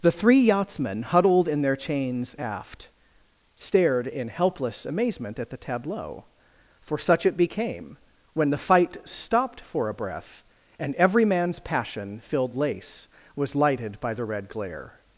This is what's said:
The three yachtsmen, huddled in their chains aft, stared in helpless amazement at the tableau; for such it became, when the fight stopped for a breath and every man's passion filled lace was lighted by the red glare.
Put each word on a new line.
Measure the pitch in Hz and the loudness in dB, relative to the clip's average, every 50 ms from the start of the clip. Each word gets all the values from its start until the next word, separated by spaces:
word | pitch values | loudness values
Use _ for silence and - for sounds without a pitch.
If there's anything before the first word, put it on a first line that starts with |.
The | - 170 | 4 2
three | 165 - 208 226 254 269 | 2 4 4 6 6 8
yachtsmen, | 247 220 202 196 196 - - - 135 104 95 107 117 | 6 4 4 2 -2 -4 -4 -6 -4 -4 -4 -6 -4
huddled | - 175 175 180 196 180 180 175 | 2 4 4 6 6 6 4 4
in | 165 151 147 | 2 0 0
their | 143 135 135 | 2 0 0
chains | 135 - - 151 139 135 127 123 123 123 - - | -2 -2 -4 -4 -2 -2 -2 -4 -4 -6 -8 -8
aft, | - - 113 104 92 90 - - - - - _ _ _ _ _ _ _ _ _ _ _ _ _ | -8 -8 -6 -6 -8 -10 -14 -20 -20 -20 -20 _ _ _ _ _ _ _ _ _ _ _ _ _
stared | - - - - 185 180 151 131 123 120 | -16 -6 2 4 4 6 6 4 2 0
in | 131 - 139 120 113 | -2 -6 -6 -8 -8
helpless | - - 175 185 180 - 135 117 110 - - | 0 2 2 2 2 0 -4 -4 -4 -6 -8
amazement | 127 147 190 240 247 - - 120 104 117 - | -6 -2 -2 -2 -2 -2 -4 -8 -8 -6 -8
at | 117 - | -8 -8
the | 135 | -10
tableau; | - - - 127 120 127 151 202 220 87 76 64 - - _ _ _ _ _ _ _ _ _ _ _ | -12 -8 -6 -6 -6 -6 -6 -8 -8 -8 -10 -10 -12 -16 _ _ _ _ _ _ _ _ _ _ _
for | _ - 151 | _ -6 -6
such | 143 - - 170 165 - | -2 4 4 4 4 4
it | 190 - | 0 2
became, | 170 175 165 - 202 240 196 110 87 82 69 - _ _ _ _ _ _ _ | 2 0 0 2 -4 -4 -4 -6 -8 -12 -16 -18 _ _ _ _ _ _ _
when | _ 156 151 143 | _ 0 2 2
the | 143 | 2
fight | 135 - - 185 180 180 - - - | -2 4 4 6 6 6 2 -2 -16
stopped | - - - - - - 226 233 262 254 - - | -14 -12 -10 -10 -4 0 2 2 2 0 -6 -16
for | - - - 160 117 107 | -20 -6 -2 -2 -2 -2
a | |
breath | 101 - 110 95 82 - - - - - _ _ _ _ _ _ _ - | -2 -4 -6 -6 -6 -8 -12 -14 -20 -20 _ _ _ _ _ _ _ -8
and | 151 139 135 | -6 -6 2
every | - 175 185 190 233 226 | 2 2 4 6 4 4
man's | 214 190 175 175 180 170 - | 4 2 0 0 -2 -4 -6
passion | - - 156 131 113 - - 107 101 101 101 110 | -6 -4 -4 -4 -4 -4 -8 -8 -8 -8 -10 -12
filled | - - - 135 131 123 113 | -8 -2 0 0 0 -2 -2
lace | 127 147 143 104 92 - - - - - _ _ - - - _ | -2 -2 -2 -2 -6 -10 -16 -16 -18 -20 _ _ -20 -20 -14 _
was | 143 143 135 - | -6 -6 -2 0
lighted | 143 147 147 135 120 117 107 104 - | 2 2 2 2 0 -4 -8 -8 -6
by | - 120 | -6 -6
the | 110 113 | -4 -4
red | 120 107 107 104 98 95 | -4 -4 -4 -6 -6 -8
glare. | - 110 101 90 82 73 65 - - _ _ _ _ | -8 -8 -6 -6 -8 -12 -14 -16 -20 _ _ _ _